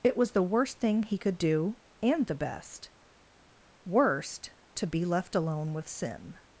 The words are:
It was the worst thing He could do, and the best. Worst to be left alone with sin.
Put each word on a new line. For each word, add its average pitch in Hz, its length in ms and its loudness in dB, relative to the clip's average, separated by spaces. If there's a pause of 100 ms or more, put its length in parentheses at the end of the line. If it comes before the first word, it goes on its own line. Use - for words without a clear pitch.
It 247 140 4
was 240 140 4
the 196 100 4
worst 220 380 0
thing 220 240 2
He 202 160 -2
could 190 180 0
do, 160 380 2 (260)
and 277 240 2
the 156 100 -2
best. - 540 -8 (960)
Worst 175 640 0 (240)
to 190 120 -2
be 165 180 -2
left 175 300 0
alone 156 380 -2
with 156 140 -8
sin. - 520 -10 (200)